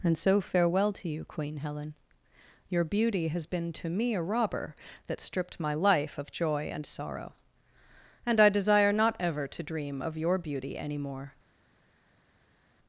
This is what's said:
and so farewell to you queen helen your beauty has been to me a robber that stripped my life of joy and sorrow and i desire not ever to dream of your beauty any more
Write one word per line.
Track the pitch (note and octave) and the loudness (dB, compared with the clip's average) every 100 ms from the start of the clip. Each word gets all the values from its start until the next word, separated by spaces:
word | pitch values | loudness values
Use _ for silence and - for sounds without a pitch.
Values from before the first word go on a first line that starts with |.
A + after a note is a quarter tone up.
and | F3 D#3+ | 2 4
so | G3 G3+ | 4 2
farewell | - F3+ F3 F3+ G#3 | 2 2 2 2 0
to | G3+ E3+ | -2 -6
you | D3+ | -6
queen | D#3 - D3+ D3+ | -8 -6 -6 -4
helen | D3 D3 D3+ - _ _ _ - - - _ | -6 -6 -8 -12 _ _ _ -20 -20 -20 _
your | F3 | 0
beauty | E3 G3+ A3+ G3 D#3+ | 2 2 2 2 0
has | E3+ | -2
been | D#3 F3 E3+ | -2 -4 -4
to | D#3 E3 | -4 -2
me | F3+ A#3+ | 0 0
a | G#3 | 0
robber | E3 A3+ A3+ - - - - - - | 0 0 0 -2 -6 -12 -20 -18 -6
that | D#3 | -6
stripped | - F#3 F3 - | -2 -4 -4 -4
my | D3+ | -2
life | D3+ G3 E3 D3 - | 2 4 4 2 -6
of | C#3+ | -8
joy | - D#3+ D3 D3+ | -2 0 0 -2
and | D3+ | -6
sorrow | D3 - D3 - - - _ _ _ _ - - - _ | -6 -6 -6 -6 -10 -16 _ _ _ _ -20 -20 -20 _
and | - A3 | 0 6
i | G#3 | 6
desire | G3+ G3 G#3 G3+ | 6 4 6 6
not | G#3 A3 - | 4 2 2
ever | F3+ D3 C#3 | -2 -2 -4
to | - | -6
dream | D3+ D#3+ C#3+ C#3 | -6 -4 -4 -4
of | D3+ D#3 | -4 -2
your | E3 F#3 | 0 0
beauty | D#3 C#3 C#3 - | 0 -4 -4 -6
any | D3 D3 | -4 -4
more | C#3 C3+ C3+ - _ _ _ _ _ _ _ _ _ _ _ _ _ _ | -4 -6 -10 -14 _ _ _ _ _ _ _ _ _ _ _ _ _ _